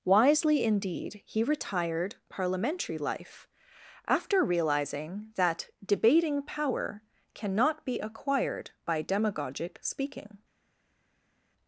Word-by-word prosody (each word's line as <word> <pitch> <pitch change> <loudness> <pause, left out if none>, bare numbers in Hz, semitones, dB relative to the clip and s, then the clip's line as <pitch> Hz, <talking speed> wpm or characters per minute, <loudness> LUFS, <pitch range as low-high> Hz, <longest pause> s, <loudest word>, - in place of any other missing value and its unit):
Wisely 290 - +6
indeed, 205 -1 -1
he 220 - 0
retired 180 - -1
parliamentary 185 - -2
life, - - -6 0.6
after 390 -2 +3
realizing 160 +4 -1
that 175 -3 +1 0.2
debating 285 - +4
power 280 -7 -3 0.3
cannot 230 +10 +1
be 255 - -2
acquired 260 +6 -2
by 165 -2 0
demagogic 175 -5 -2
speaking. 245 -7 -5
210 Hz, 85 wpm, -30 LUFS, 180-275 Hz, 0.6 s, Wisely